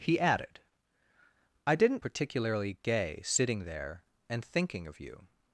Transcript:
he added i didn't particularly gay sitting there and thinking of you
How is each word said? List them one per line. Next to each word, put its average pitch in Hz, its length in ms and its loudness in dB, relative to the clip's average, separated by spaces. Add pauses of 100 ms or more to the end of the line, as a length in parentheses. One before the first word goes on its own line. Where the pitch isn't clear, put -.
he 165 180 2
added 151 420 0 (1040)
i 151 80 6
didn't 233 280 4
particularly 110 880 -2
gay 104 400 0
sitting 117 420 0
there 76 380 -8 (260)
and 117 160 -4
thinking 104 440 -4
of 73 100 -16
you - 300 -16 (240)